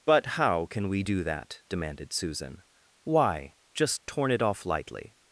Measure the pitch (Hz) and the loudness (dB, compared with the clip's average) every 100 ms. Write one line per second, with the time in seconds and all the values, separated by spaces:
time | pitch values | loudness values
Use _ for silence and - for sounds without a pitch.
0 | - 151 - - 143 85 85 110 101 98 | 6 4 4 2 2 2 0 -4 0 0
1 | 98 98 80 76 - - _ 92 78 73 | 0 0 0 -4 -8 -18 _ -4 -4 -6
2 | 73 - 87 76 67 98 _ _ _ _ | -8 -6 -4 -6 -10 -14 _ _ _ _
3 | - 156 123 78 71 _ _ - 151 - | 0 4 4 0 -8 _ _ -2 -2 -2
4 | - - 135 120 113 101 92 78 69 52 | -6 -4 0 2 2 0 -2 -4 -4 -14
5 | - _ _ | -14 _ _